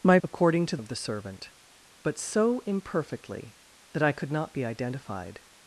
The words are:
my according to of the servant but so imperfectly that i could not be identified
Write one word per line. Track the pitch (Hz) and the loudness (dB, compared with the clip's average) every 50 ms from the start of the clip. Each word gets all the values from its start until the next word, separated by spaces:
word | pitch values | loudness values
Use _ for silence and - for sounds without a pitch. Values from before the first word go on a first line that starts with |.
| - | 8
my | 185 180 185 | 8 8 8
according | 180 170 - - 180 170 160 170 170 | 6 2 0 4 4 4 6 4 0
to | 165 185 | 0 -2
of | 139 110 104 | -8 -6 -8
the | 120 | -10
servant | - - - 110 104 101 98 95 95 - - - - - - - - - - - - - | -8 -6 -6 -6 -6 -8 -10 -12 -12 -16 -18 -20 -20 -20 -20 -20 -20 -20 -20 -20 -4 -4
but | 156 147 | -4 -4
so | - - - - 214 214 233 247 254 - | -4 -8 -2 2 2 4 4 2 0 -2
imperfectly | 208 196 196 - - - 170 147 - 123 - - - 101 - - 113 - - - - - - - - - | -2 -4 -4 -4 -2 -2 -2 -2 -2 -8 -12 -8 -10 -10 -10 -10 -14 -18 -20 -20 -20 -20 -20 -20 -8 -2
that | 156 | 2
i | 151 147 | 2 2
could | 139 - - 139 | 2 0 -4 -4
not | 151 156 160 - | -2 -4 -4 -4
be | - 139 127 | -4 -6 -4
identified | 113 120 - 127 123 131 135 - - 101 92 87 87 104 - - - - - - | -4 -4 -4 -4 -6 -6 -8 -8 -8 -8 -8 -8 -10 -14 -16 -20 -20 -20 -20 -20